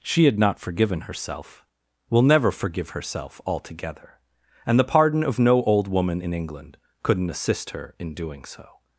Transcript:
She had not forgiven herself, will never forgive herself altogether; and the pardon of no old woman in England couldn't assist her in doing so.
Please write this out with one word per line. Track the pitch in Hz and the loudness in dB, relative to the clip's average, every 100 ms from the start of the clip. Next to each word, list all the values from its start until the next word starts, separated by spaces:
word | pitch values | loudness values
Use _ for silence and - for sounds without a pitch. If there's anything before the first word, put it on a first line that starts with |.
She | - - | -2 4
had | 156 107 | 4 6
not | 107 92 | 2 2
forgiven | - 87 110 87 | -8 0 0 0
herself, | - - - 73 - - _ _ _ _ _ | -6 -12 -10 -10 -12 -20 _ _ _ _ _
will | 117 | 4
never | 131 151 113 | 6 6 4
forgive | - 90 87 80 | 0 -6 -4 -6
herself | - - 82 69 - | -10 -8 -10 -10 -10
altogether; | - 82 - 82 80 78 - _ _ _ _ _ | -6 -6 -8 -10 -10 -12 -20 _ _ _ _ _
and | - 120 | 0 0
the | |
pardon | 131 160 156 156 | 4 4 4 2
of | 151 120 | -2 2
no | 120 127 | 4 4
old | 117 104 98 | 4 2 2
woman | 92 90 87 | 0 0 -2
in | 87 | -4
England | 85 80 76 73 - _ _ | -4 -6 -10 -16 -20 _ _
couldn't | - 92 90 | -2 0 -2
assist | 78 - 95 - | -4 -4 -4 -6
her | 78 71 _ | -12 -12 _
in | 85 | -10
doing | 76 82 71 | -6 -8 -10
so. | 65 - - _ _ | -16 -20 -20 _ _